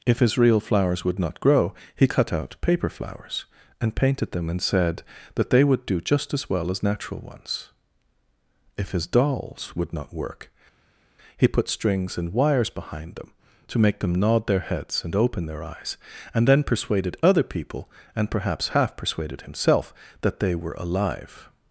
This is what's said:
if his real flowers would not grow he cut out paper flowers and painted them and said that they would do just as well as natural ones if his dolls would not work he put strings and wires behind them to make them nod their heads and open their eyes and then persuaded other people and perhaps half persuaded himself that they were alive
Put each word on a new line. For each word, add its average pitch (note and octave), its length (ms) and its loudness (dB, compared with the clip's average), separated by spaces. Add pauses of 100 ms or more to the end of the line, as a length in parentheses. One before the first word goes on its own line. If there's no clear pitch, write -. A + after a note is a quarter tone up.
if A#2+ 140 2
his A#2 180 4
real A#2+ 220 6
flowers F#2+ 460 0
would F#2 140 0
not E2 200 -4
grow B2+ 360 4 (200)
he C3+ 120 4
cut - 280 0
out D#2 300 -4
paper E3+ 280 0
flowers - 560 -10 (360)
and A2+ 140 -2
painted - 360 0
them E2+ 180 -2
and F2 120 -2
said F2 400 2 (340)
that - 140 0
they C3 140 6
would C#3 220 2
do F2+ 140 0
just - 340 -2
as - 160 -6
well F2 200 0
as F#2 140 -2
natural G2+ 360 -4
ones - 520 -12 (1040)
if - 160 -4
his E2+ 160 -2
dolls - 680 -2
would E2+ 180 -4
not D2+ 200 -8
work - 380 -8 (840)
he B2+ 120 6
put - 200 0
strings F#2+ 480 -2
and E2+ 160 -4
wires C3 360 2
behind D#2 480 -10
them - 160 -14 (340)
to - 120 -2
make G#2+ 200 4
them F2 160 0
nod A2 320 2
their F#2+ 140 2
heads - 420 -6
and E2+ 120 -6
open G2+ 320 0
their D#2 160 -8
eyes - 340 -10 (360)
and A#2 140 4
then C#3+ 160 6
persuaded G2 580 -2
other F3 220 4
people - 480 -6 (240)
and G#2+ 160 -2
perhaps F#2+ 380 -2
half C3 260 0
persuaded - 480 -6
himself - 500 0 (280)
that - 180 0
they F#2 160 0
were E2+ 200 -6
alive F2 760 -4 (220)